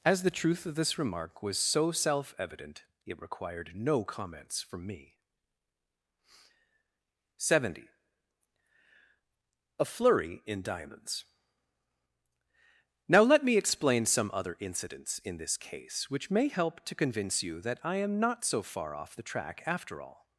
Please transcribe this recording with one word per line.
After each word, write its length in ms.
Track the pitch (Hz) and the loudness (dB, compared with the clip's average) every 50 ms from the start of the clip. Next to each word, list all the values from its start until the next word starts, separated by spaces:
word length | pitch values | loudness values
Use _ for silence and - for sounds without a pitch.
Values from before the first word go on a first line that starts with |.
| _ | _
As 200 | 165 190 185 185 | 4 4 4 2
the 80 | 185 | 0
truth 340 | - - - 160 170 175 - | 0 2 2 2 2 2 -4
of 80 | 170 147 | -6 -2
this 240 | 160 160 - - | 0 0 0 0
remark 460 | - 151 113 87 85 82 85 _ - - | 0 -2 -2 -2 -4 -6 -8 _ -6 -6
was 160 | 101 95 - | -4 -2 0
so 320 | - - - 151 156 170 | 0 2 2 2 2 2
self 420 | 165 - - 160 143 143 135 - - - | 0 0 2 2 2 0 -2 -6 -6 -8
evident 460 | 95 82 - - 73 76 76 - - _ _ _ _ | -6 -6 -6 -14 -14 -14 -14 -18 -20 _ _ _ _
it 160 | - 87 - | -12 -10 -10
required 540 | 82 82 - - 95 87 87 85 85 80 87 | -10 -12 -10 -8 -8 -8 -8 -8 -10 -10 -10
no 280 | 98 113 147 156 123 101 | -4 0 2 2 2 0
comments 560 | - - - 101 87 82 73 69 _ - - | -2 -6 -8 -8 -8 -10 -14 -12 _ -8 -8
from 280 | - - - 87 87 | -8 -8 -12 -10 -10
me. 300 | 101 101 76 67 67 _ _ _ _ _ _ _ _ _ _ _ _ _ _ _ _ _ _ _ _ _ _ _ _ - - - - _ _ _ _ _ _ _ _ _ _ _ _ _ _ _ _ _ | -10 -12 -12 -16 -20 _ _ _ _ _ _ _ _ _ _ _ _ _ _ _ _ _ _ _ _ _ _ _ _ -20 -20 -20 -20 _ _ _ _ _ _ _ _ _ _ _ _ _ _ _ _ _
Seventy 480 | - - - 170 156 127 98 78 - - - _ _ _ _ _ _ _ _ _ _ _ _ _ _ _ _ _ _ _ _ _ - _ _ _ _ _ _ _ _ _ _ _ _ _ _ _ - | -4 0 2 4 4 4 0 -4 -6 -12 -18 _ _ _ _ _ _ _ _ _ _ _ _ _ _ _ _ _ _ _ _ _ -20 _ _ _ _ _ _ _ _ _ _ _ _ _ _ _ -4
A 60 | 143 | -4
FLURRY 560 | - - - 233 247 208 110 80 82 92 - _ | -2 -2 4 6 8 8 6 4 0 -8 -10 _
IN 160 | - 104 95 92 | -4 -4 -4 -2
DIAMONDS." 600 | 107 95 85 76 71 - - - - - - - _ _ _ _ _ _ _ _ _ _ _ _ _ _ _ _ _ _ _ _ _ _ _ _ _ _ _ _ - _ _ _ _ _ _ _ | -4 -6 -6 -8 -12 -16 -14 -8 -8 -8 -8 -8 _ _ _ _ _ _ _ _ _ _ _ _ _ _ _ _ _ _ _ _ _ _ _ _ _ _ _ _ -20 _ _ _ _ _ _ _
Now 140 | - 160 196 | 8 10 10
let 240 | 220 247 302 294 285 | 10 10 8 6 6
me 120 | 254 233 | 4 4
explain 500 | 202 - - - - - 139 123 117 113 | 4 4 2 0 2 4 4 4 4 4
some 240 | - - 127 110 101 95 | 4 2 2 2 0 -2
other 240 | 98 92 90 87 _ | -4 -4 -4 -6 _
incidents 600 | 101 95 90 - - 90 - 69 69 - - - | -8 -6 -6 -6 -8 -8 -10 -10 -8 -8 -8 -6
in 180 | - 98 90 | -6 -8 -8
this 180 | 80 80 - - | -6 -4 -4 -4
case 540 | - - - - 67 64 - - - - - | -4 -4 -12 -12 -12 -12 -10 -8 -8 -6 -4
which 220 | 135 139 - - | -4 -6 -2 0
may 160 | 190 214 269 | 2 2 2
help 360 | 285 - 190 170 165 165 - _ | 2 0 0 0 0 -2 -6 _
to 80 | - - | -12 -2
convince 480 | - 160 131 113 110 98 95 - - | 0 0 0 0 -2 -2 -2 -2 -2
you 180 | - 87 80 85 | -2 -4 -6 -4
that 200 | 92 117 123 - - | -4 -4 -4 -4 -4
I 120 | 160 185 | -4 -2
am 220 | 196 202 202 202 208 | -2 -2 -2 0 0
not 240 | 226 233 247 - | 0 0 0 -2
so 200 | - - - 113 | -4 -2 -2 -2
far 320 | 98 - - 95 80 76 73 | -2 -4 -6 -6 -6 -6 -6
off 200 | 73 76 - - | -8 -10 -10 -12
the 160 | - 110 - | -14 -12 -6
track 320 | - 123 78 78 - - - | -6 -6 -6 -6 -10 -8 -4
after 340 | 160 175 175 - - 87 73 | -4 -4 -4 -6 -10 -12 -12
all. 260 | 67 67 - - _ _ _ | -12 -14 -16 -20 _ _ _